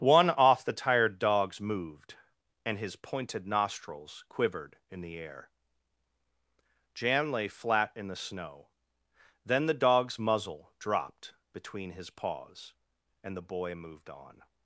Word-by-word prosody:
One 165 +6 +8
off 130 -4 +7
the - - -2
tired 115 -7 +3
dogs 100 -1 +2
moved, 90 -8 -7 0.5
and 110 -3 -3
his 105 -5 -7
pointed 125 -8 -7
nostrils 100 -7 -4
quivered - - -3
in 95 -2 -13
the 85 -1 -11
air. 80 -2 -13 1.4
Jan 140 +5 +2
lay 110 -5 -2
flat 110 +1 0
in 105 -3 -10
the 95 - -9
snow. 70 -5 -10 0.8
Then 130 +6 +2
the 160 - +2
dog's 125 -2 +4
muzzle 110 -7 -2
dropped - - -4 0.2
between 95 -3 -11
his 90 -1 -13
paws, - - -9 0.5
and 95 -1 -9
the 90 - -10
boy 90 0 -6
moved 80 -2 -16
on. - - -19
105 Hz, 135 wpm, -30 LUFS, 90-125 Hz, 1.4 s, One